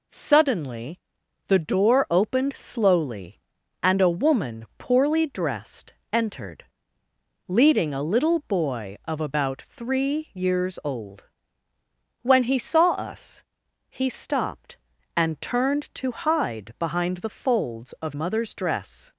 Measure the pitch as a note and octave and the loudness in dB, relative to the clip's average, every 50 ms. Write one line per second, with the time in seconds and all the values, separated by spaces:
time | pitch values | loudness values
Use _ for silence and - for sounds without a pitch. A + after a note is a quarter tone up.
0 | _ _ - - - - D4 D4+ D4+ C#4+ A#3 F3 D3 C3 A#2+ A2+ A#2 C3+ F3+ _ | _ _ -12 -10 0 4 6 6 6 4 2 0 -2 -4 -6 -6 -6 -8 -10 _
1 | _ _ _ _ _ _ _ _ _ - F#3+ F#3 D#3 - - F#3 G3 A3 B3 C4+ | _ _ _ _ _ _ _ _ _ 2 2 2 2 0 0 2 4 4 4 4
2 | - _ E3+ F3+ G#3+ - - B3+ C4+ C#4 - - - - - A#3+ G#3+ G3 F#3 E3+ | 2 _ 2 2 2 2 0 0 0 0 -4 -6 -12 -8 -4 2 4 4 4 4
3 | D#3 C3 A2+ G2+ F#2 E2 - _ _ _ _ _ _ _ _ _ - F#3 F#3+ F#3+ | 2 -2 -6 -8 -10 -12 -16 _ _ _ _ _ _ _ _ _ 0 2 4 4
4 | F#3+ F3 F3 E3+ B3 D#4 D4+ A3 D3+ A#2+ A2+ A2+ A2+ _ _ _ - - B3 B3 | 4 2 2 2 2 2 2 2 0 -4 -6 -10 -14 _ _ _ -2 2 2 4
5 | C#4 D4 D#4 D#4+ D#4+ D4 _ F#3+ F3 C#3+ A#2+ G2+ - - - - - - _ _ | 4 4 2 0 0 -2 _ -2 -2 -2 -2 -4 -8 -12 -16 -16 -16 -16 _ _
6 | _ _ - A#3 A3+ G#3+ - - A2 F#2 D#2+ - - _ _ _ _ _ _ _ | _ _ -2 -2 -2 -2 -6 -8 -12 -12 -12 -16 -20 _ _ _ _ _ _ _
7 | _ _ _ _ _ _ _ _ _ - F3+ G#3+ C#4 D#4 D4 A3 E3+ D3+ C#3 C3+ | _ _ _ _ _ _ _ _ _ -2 2 4 4 6 4 2 0 0 -2 -2
8 | D3 D#3+ F#3+ B3 C#4 E4 E4+ D#4+ _ _ G3+ F3+ D#3+ C#3+ B2+ A#2 G#2+ G2 G2+ - | -2 0 0 2 2 2 0 0 _ _ -2 0 0 0 -2 -4 -6 -8 -10 -10
9 | _ - D#3+ D3 D#3 C#3+ C#3+ D3+ C#3+ C3+ C3+ - - _ - - A#3+ A#3 C4 C4 | _ -6 -4 -4 -4 -2 0 0 0 -2 -2 -6 -12 _ -16 -10 -6 -2 -2 0
10 | C4+ C#4 C#4+ D#4 D#4 _ _ F#3 F3+ F#3 F3+ F3+ F3+ F#3 F#3 - - D3 C3+ A#2+ | 0 0 -2 -4 -6 _ _ -2 0 0 0 0 0 -2 -4 -6 -6 -4 -4 -4
11 | G#2+ G2 G2 - _ _ _ _ _ _ _ _ _ _ _ _ _ _ _ _ | -8 -10 -14 -18 _ _ _ _ _ _ _ _ _ _ _ _ _ _ _ _
12 | _ _ _ _ _ A#3+ C4 B3+ B3 A#3 C4+ B3+ - - - D#4+ E4+ F4+ D4+ - | _ _ _ _ _ 4 4 4 4 2 -2 -2 -2 0 2 4 4 4 2 -2
13 | A2 G#2 - - - - - - _ _ _ _ _ _ _ _ _ _ _ - | -6 -8 -10 -14 -18 -20 -20 -20 _ _ _ _ _ _ _ _ _ _ _ -4
14 | C4 C4 - - - - D4 B3+ F3+ G#2+ D#2 _ _ - - _ _ _ _ _ | -4 -2 -2 -6 -6 -4 -2 -2 -2 -4 -6 _ _ -20 -20 _ _ _ _ _
15 | _ _ _ E3+ E3 E3 D#3 _ - - - A#3+ B3+ C4+ C#4+ D4 C#4+ - _ - | _ _ _ 0 0 0 -2 _ -6 -2 -2 0 0 0 0 -2 -4 -8 _ -6
16 | - C4 A#3+ - - D4+ E4 D#4+ A3+ C3 A2+ A2 G2 - - _ E3 D#3 D3+ F3 | -6 -6 -6 -2 -2 0 0 0 -2 -4 -4 -8 -12 -14 -6 _ -4 -2 0 0
17 | F3 F3+ F#3 F3 - A3 - - - C4+ B3 A3 D#3 B2 A#2 A2+ A#2+ - - _ | 0 0 -2 -4 -6 -8 -8 -4 -2 0 2 2 0 -2 -6 -8 -12 -14 -12 _
18 | - D#3 C#3 C#3+ D#3 F3+ G3+ A3 A#3 - - - F#3+ E3+ C3+ G2+ F#2+ - - - | -6 -6 -4 -2 -4 -2 -2 -2 -4 -4 -6 -4 -2 -2 -2 -2 -4 -10 -16 -16
19 | - - _ | -16 -18 _